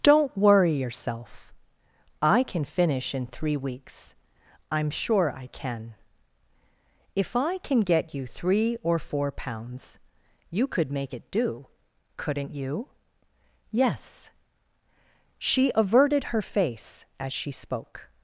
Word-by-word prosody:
Don't 290 -3 +7
worry 195 -4 +7
yourself; 120 -4 -5 0.7
I 200 +11 +7
can 175 - -2
finish 140 -5 0
in 130 -2 -3
three 150 +5 -2
weeks, 135 -2 -7 0.6
I'm 155 -1 +1
sure 180 0 +2
I 130 -1 -11
can. 115 -4 -7 1.2
If 195 +5 -1
I 320 +10 +1
can 270 -9 +2
get 165 -5 +1
you 135 -2 -4
three 205 - +1
or 170 0 +2
four 145 -2 -2
pounds 120 +1 -8 0.5
you 225 +10 +1
could 160 - -1
make 140 -2 -4
it 125 - -11
do, - - -1 0.5
couldn't 145 -1 -4
you?' 145 - -5 0.8
'Yes.' 255 +3 0 1.1
She 260 0 +5
averted 265 +7 +5
her 225 -2 0
face 165 - -1
as 135 0 -5
she 145 - -1
spoke. 135 - -5
155 Hz, 120 wpm, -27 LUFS, 135-215 Hz, 1.2 s, Don't